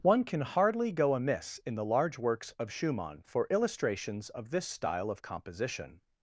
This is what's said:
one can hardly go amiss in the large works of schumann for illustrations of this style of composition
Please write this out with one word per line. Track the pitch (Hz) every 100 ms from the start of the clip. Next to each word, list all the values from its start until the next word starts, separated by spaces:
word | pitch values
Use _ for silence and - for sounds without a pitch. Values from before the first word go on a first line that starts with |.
one | 175 233
can | 240 160
hardly | 131 180 208 226 233
go | 160 143
amiss | 135 131 98 - -
in | -
the | 107
large | 107 120 165 127
works | 120 113 - -
of | 117
schumann | - 165 117 80 76
for | - 120 -
illustrations | 196 233 - 123 101 - 104 107
of | - 113
this | 175
style | 175 - 87 87 104
of | 98
composition | - 87 - 87 127 - 69 - _ _